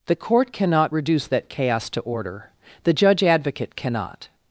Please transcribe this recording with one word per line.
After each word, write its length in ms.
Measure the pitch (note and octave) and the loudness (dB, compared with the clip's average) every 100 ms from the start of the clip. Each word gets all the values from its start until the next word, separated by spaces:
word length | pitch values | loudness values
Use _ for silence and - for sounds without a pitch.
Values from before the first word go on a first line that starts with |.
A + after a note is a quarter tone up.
| - | -2
The 80 | |
court 360 | E3+ - A#3 C4 | -4 2 2 2
cannot 420 | - F#3+ D#3+ D#3 | -2 2 2 2
reduce 340 | D#3 D3 D#3 - | -2 0 -2 0
that 220 | B2 - | -4 -4
chaos 400 | - B2+ A2+ - | -4 0 -2 -4
to 100 | - | -8
order. 500 | A#2 A2+ F#2 G2+ - _ - - | -6 -6 -6 -12 -18 _ -20 -4
The 100 | - | 0
judge 300 | D3+ G3 G3 | 4 4 4
advocate 520 | F3+ E3 C#3+ - A#2 | 4 2 0 -6 -10
cannot. 540 | - C3 A#2 F2 - - _ _ | -6 -4 -4 -6 -12 -20 _ _